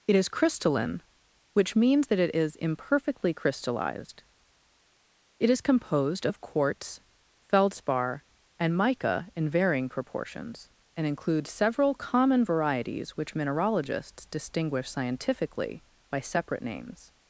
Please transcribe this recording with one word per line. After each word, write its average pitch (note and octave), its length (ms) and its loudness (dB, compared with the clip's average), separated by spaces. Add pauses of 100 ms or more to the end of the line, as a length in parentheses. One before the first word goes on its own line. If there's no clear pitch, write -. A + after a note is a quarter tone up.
It G3+ 80 6
is F#3+ 140 4
crystalline, C#3+ 720 0 (500)
which G3 220 2
means C4 320 6
that G3+ 120 2
it F3 140 2
is D#3 220 0
imperfectly F3+ 800 -2
crystallized. - 920 -4 (1160)
It A#3 100 4
is B3+ 120 2
composed E3 640 0
of - 160 -2
quartz, - 600 -2 (380)
feldspar, C#3+ 840 0 (360)
and E3 160 2
mica F3+ 600 0
in D#3 120 -2
varying D3+ 420 2
proportions, - 800 -8 (260)
and E3 100 -2
includes D3+ 460 -2
several C4 440 2
common B3+ 500 2
varieties D3+ 760 -2
which D#3 180 -6
mineralogists D3+ 920 -2
distinguish D3+ 600 -4
scientifically B2+ 920 -4 (280)
by C#3+ 100 -2
separate - 440 -4
names. A#2 500 -10 (180)